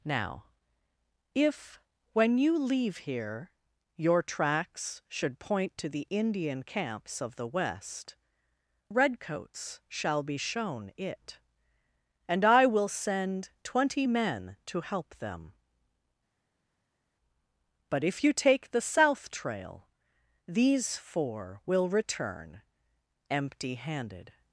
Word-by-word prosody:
Now, - - -3 0.9
if, 295 +1 +1 0.3
when 225 +2 +5
you 310 +5 +5
leave 255 - 0
here, 120 - -7 0.4
your 170 +1 +4
tracks 155 +1 -1
should 145 -5 -4
point 190 -2 -2
to 160 - -5
the 145 -1 -6
Indian 190 -10 -1
camps 110 -3 -5
of 120 - -6
the 120 -2 -6
west, 115 - -5 0.7
redcoats 255 +2 -1
shall 150 -5 -1
be 145 -1 -5
shown 125 - -4
it. - - -9 0.9
And 185 +5 +3
I 250 +4 +10
will 210 -5 +4
send 190 -2 -2
twenty 270 +1 +1
men 185 - 0
to 175 - -3
help 190 -1 -6
them. 85 -8 -10 2.4
But 145 0 0
if 180 - 0
you 295 0 +7
take 270 -2 +5
the 235 - +2
south 305 +1 +5
trail - - -8 0.6
these 245 +6 +3
four 110 - -5
will 185 0 +3
return 95 - -3 0.7
empty 140 -2 -3
handed." 120 - -8
180 Hz, 110 wpm, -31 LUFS, -, 2.4 s, I